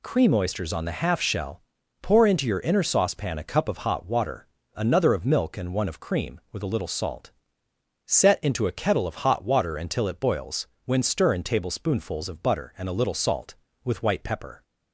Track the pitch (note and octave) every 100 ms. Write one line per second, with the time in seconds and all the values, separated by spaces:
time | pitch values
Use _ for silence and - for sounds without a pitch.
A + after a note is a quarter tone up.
0 | - B3 A#3+ A2+ F2+ - E2 E2+ E2 D#2+
1 | E3+ F3 - F#2 C#2 - _ _ _ _
2 | - A3 G#3+ F#3 C3 F#2 B2+ G3+ E3 A2+
3 | F2+ - F#2+ D#2+ - D3+ - F2+ A#2 F2
4 | F2 A#2 G2+ C2 _ _ _ - A2 E3
5 | E3+ G2 G#2+ D3 D#2+ - F2+ F#2+ G2 -
6 | - - C#2 B1+ _ G#2 G2 G#2 E2+ -
7 | F2+ A#1+ - _ _ _ _ _ _ _
8 | - - G3 G3 D3 A#2 G2+ - G3 E3+
9 | F2+ - C3+ - G2 C3+ F2 D2+ E2+ -
10 | G2+ E2+ C3 D#2+ C2 - - _ - C3
11 | B2 - F3+ F#2 E2+ A2 F2+ - E3 B2
12 | - D#2 F#2 E2 B2+ F2 B1+ - F#2 F#2
13 | A2+ - - C#2+ - - _ _ B2 A#2
14 | A2 F#2+ - A2+ C2+ A#1 _ _ _